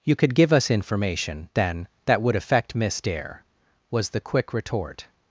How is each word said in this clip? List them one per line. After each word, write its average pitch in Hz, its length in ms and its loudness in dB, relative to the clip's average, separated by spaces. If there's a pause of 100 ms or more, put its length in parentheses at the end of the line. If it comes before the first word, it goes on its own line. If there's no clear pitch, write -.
"You 151 120 4
could 131 200 2
give 160 160 6
us 143 200 4
information, 95 800 -2
then, 87 340 0 (180)
that 113 160 4
would 117 140 0
affect 113 400 0
Miss 110 260 -2
Dare?" 78 420 -8 (460)
was 113 200 -4
the - 120 -4
quick - 320 -2
retort. 104 540 -6 (220)